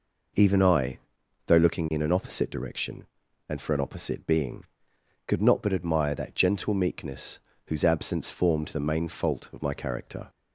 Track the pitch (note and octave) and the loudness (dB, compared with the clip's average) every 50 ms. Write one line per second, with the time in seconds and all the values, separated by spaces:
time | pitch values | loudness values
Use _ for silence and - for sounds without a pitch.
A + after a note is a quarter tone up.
0 | _ _ _ _ _ _ _ - G#2 F#2+ G2+ G2 F#2+ F#2 F2 C#2+ C2 B1 C2 - | _ _ _ _ _ _ _ 4 4 6 6 6 6 6 4 4 0 -2 -6 -10
1 | _ _ _ _ _ _ _ _ _ - E2+ E2+ E2 E2 - - E2 D#2+ D#2+ D2+ | _ _ _ _ _ _ _ _ _ 4 4 6 6 4 2 0 -4 -2 -2 0
2 | D#2 D#2+ F2 F#2 - - - - C#2+ - - B1+ B1+ A#1+ - - - - G#1+ G1+ | 2 2 0 0 0 -4 -2 -2 -2 -2 -4 -6 -6 -6 -6 -8 -8 -8 -8 -12
3 | - _ _ _ _ _ _ _ _ - D#2 D2 - - D2+ C#2+ C2+ - - F2 | -16 _ _ _ _ _ _ _ _ -8 -8 -6 -2 -2 0 0 0 -2 -4 -4
4 | - - C2 - - - D#2+ D#2+ C#2+ B1 A1 G#1 G1+ _ _ _ _ _ _ _ | -4 -4 -4 -4 0 0 0 0 0 -2 -6 -10 -16 _ _ _ _ _ _ _
5 | _ _ _ _ _ - G#2+ E2+ G2+ A#2 A2+ - - G#2 F#2+ F2+ F2+ E2+ D#2+ D#2+ | _ _ _ _ _ -2 0 2 4 4 4 4 2 -2 -2 0 0 0 0 2
6 | D2+ D2 D2 D2 C#2 - - - - F2+ G#2 G2+ - - G2+ G2 F#2+ F2 - - | 2 0 -2 -4 -6 -8 -2 0 2 2 2 0 -2 -2 0 0 0 0 -2 -4
7 | - C#2+ C2+ C#2 - - - - _ _ _ _ _ - D#2+ D#2 F#2+ E2+ D#2+ D#2 | -10 -10 -8 -6 -8 -8 -8 -10 _ _ _ _ _ -6 -2 2 2 2 2 2
8 | - - F#2 E2 D#2 - - - F#2 F2 D#2+ D2+ D2+ - - D2+ C#2+ D2+ D#2 E2 | 0 -2 -2 -2 -4 -6 -2 0 2 2 2 0 -2 -4 -4 -4 -2 0 0 0
9 | E2+ D#2+ - - - D#2+ C#2+ - - - - D2 D#2 C#2+ C#2+ - - C2+ B1 A1 | -2 -4 -4 -2 -2 -2 -2 -2 -8 -18 -12 -6 -4 -4 -4 -4 -4 -6 -6 -6
10 | - _ - A#1 G1+ - _ _ _ _ | -8 _ -12 -12 -12 -12 _ _ _ _